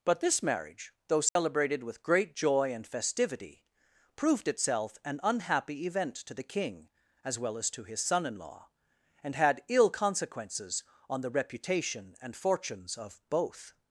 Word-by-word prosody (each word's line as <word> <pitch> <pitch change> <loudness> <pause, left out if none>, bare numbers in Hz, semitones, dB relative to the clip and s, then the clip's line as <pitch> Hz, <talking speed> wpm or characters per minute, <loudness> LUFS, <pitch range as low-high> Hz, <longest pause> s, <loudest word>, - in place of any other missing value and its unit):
But 175 - +4
this 350 0 +4
marriage, - - -3 0.2
though 155 -1 +4
celebrated 150 -4 +3
with 115 - -10
great 180 +5 +4
joy 135 -3 +3
and 110 -2 -10
festivity, 125 - -2 0.5
proved 295 -5 +2
itself 110 0 0
an 145 0 -4
unhappy 195 -8 0
event 185 +1 -2
to - - -10
the 130 - -8
king, 100 - -5 0.3
as 130 -2 -2
well 115 -2 -4
as 115 - +1
to 115 - -9
his 110 0 -3
son 175 -2 +2
in 110 - -5
law, 95 - -15 0.5
and 140 -1 -6
had 150 -2 +5
ill 240 -3 +8
consequences 165 - -2 0.3
on 135 0 -2
the 130 - -4
reputation 130 - -2
and 125 -3 -10
fortunes 115 - -1
of 105 -4 -13
both. - - -2
145 Hz, 160 wpm, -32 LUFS, 115-180 Hz, 0.5 s, ill